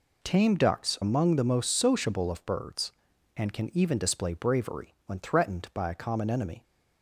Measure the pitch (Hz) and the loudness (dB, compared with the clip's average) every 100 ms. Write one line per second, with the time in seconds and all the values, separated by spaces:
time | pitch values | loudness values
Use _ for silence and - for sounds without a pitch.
0 | _ _ - 185 220 196 120 - - - | _ _ 0 2 4 4 4 2 -4 -2
1 | 101 131 170 156 120 123 - - 247 262 | 0 4 4 4 2 2 0 2 2 2
2 | - 95 87 87 - 95 - - - _ | 0 -2 -2 -4 -4 -6 -6 -8 -8 _
3 | _ _ _ - 104 - 110 175 180 123 | _ _ _ -6 -4 -2 -4 0 0 2
4 | 90 - 90 82 117 127 113 71 - _ | -2 -2 -4 -2 0 0 -2 -8 -12 _
5 | - 95 - 160 156 90 - 104 87 85 | -10 -10 0 2 2 -4 -8 -4 -4 -4
6 | - 113 110 123 92 - _ _ _ _ | -4 -2 -2 -2 -4 -8 _ _ _ _